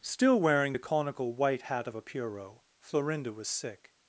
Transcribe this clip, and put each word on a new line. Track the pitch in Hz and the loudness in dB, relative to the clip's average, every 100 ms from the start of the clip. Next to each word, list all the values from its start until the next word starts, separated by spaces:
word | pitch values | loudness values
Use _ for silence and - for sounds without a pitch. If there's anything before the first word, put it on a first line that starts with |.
Still | - - 262 240 | -10 2 4 6
wearing | 160 143 139 | 6 4 4
the | 131 | -2
conical | - 156 143 135 123 | 0 0 0 -4 -4
white | 120 139 135 | 2 2 2
hat | - 123 120 | -2 -4 -4
of | |
a | 110 | -10
pierrot, | - 135 117 101 98 110 _ _ | -8 -6 -6 -6 -10 -16 _ _
Florinda | - 151 143 156 123 | -4 -2 0 -4 -6
was | 107 107 | -8 -8
sick. | - 127 98 - _ | -6 -8 -12 -20 _